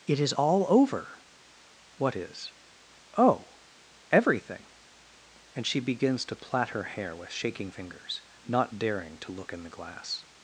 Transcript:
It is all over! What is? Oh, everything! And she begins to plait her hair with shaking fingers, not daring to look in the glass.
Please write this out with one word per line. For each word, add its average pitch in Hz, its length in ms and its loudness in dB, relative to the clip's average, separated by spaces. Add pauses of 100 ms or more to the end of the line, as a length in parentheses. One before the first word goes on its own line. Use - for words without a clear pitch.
It 143 120 2
is 143 140 2
all 170 380 4
over! 226 500 4 (760)
What 135 180 0
is? - 380 -10 (640)
Oh, 214 420 4 (520)
everything! 147 540 2 (920)
And 120 120 -4
she - 120 0
begins 127 460 0
to - 100 -6
plait - 340 -2
her 104 140 -6
hair 92 320 -8
with 87 160 -14
shaking 110 400 -6
fingers, - 540 -12 (240)
not 120 320 0
daring 98 420 -4
to - 120 -12
look 92 220 -10
in 87 100 -12
the 85 60 -14
glass. - 560 -12 (180)